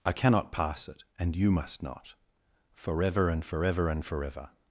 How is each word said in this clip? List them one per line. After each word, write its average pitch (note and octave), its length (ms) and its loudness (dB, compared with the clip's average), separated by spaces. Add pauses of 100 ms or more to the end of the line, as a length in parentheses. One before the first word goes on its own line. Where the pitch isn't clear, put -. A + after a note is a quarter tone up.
I F#2 80 2
cannot A#2 380 2
pass D2+ 360 -4
it, - 160 -18 (160)
and E2+ 160 0
you G2 160 4
must D#2+ 320 -2
not, - 320 -12 (560)
forever F2+ 580 2
and E2 140 0
forever E2+ 460 0
and D#2 160 -2
forever. C#2+ 460 -6 (200)